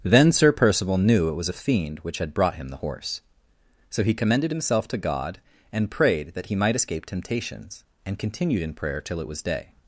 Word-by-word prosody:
Then 140 Hz, +8 st, +8 dB
Sir 150 Hz, -2 st, +7 dB
Percival 100 Hz, -7 st, +3 dB
knew 95 Hz, -4 st, +4 dB
it 80 Hz, -, -4 dB
was 85 Hz, 0 st, -3 dB
a -, -, -4 dB
fiend 85 Hz, -, -2 dB
which 85 Hz, -1 st, -7 dB
had 80 Hz, -4 st, -5 dB
brought 90 Hz, 0 st, +2 dB
him 70 Hz, -6 st, -11 dB
the 65 Hz, -, -11 dB
horse; -, -, -6 dB, 0.7 s
so -, -, -1 dB
he 110 Hz, -, +2 dB
commended 120 Hz, +8 st, +1 dB
himself 155 Hz, -8 st, 0 dB
to -, -, -4 dB
God, -, -, -4 dB, 0.3 s
and 110 Hz, -1 st, -1 dB
prayed 80 Hz, +2 st, +1 dB
that 90 Hz, -, -8 dB
he 105 Hz, -, -4 dB
might 105 Hz, +4 st, +2 dB
escape 80 Hz, -10 st, -1 dB
temptations, 110 Hz, +5 st, -7 dB, 0.2 s
and 95 Hz, +1 st, -6 dB
continued 110 Hz, -, -2 dB
in 80 Hz, -1 st, -7 dB
prayer -, -, -5 dB
till 85 Hz, -2 st, -7 dB
it 80 Hz, -, -7 dB
was 75 Hz, -1 st, -7 dB
day. -, -, -5 dB
100 Hz, 215 wpm, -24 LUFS, 85-115 Hz, 0.7 s, Then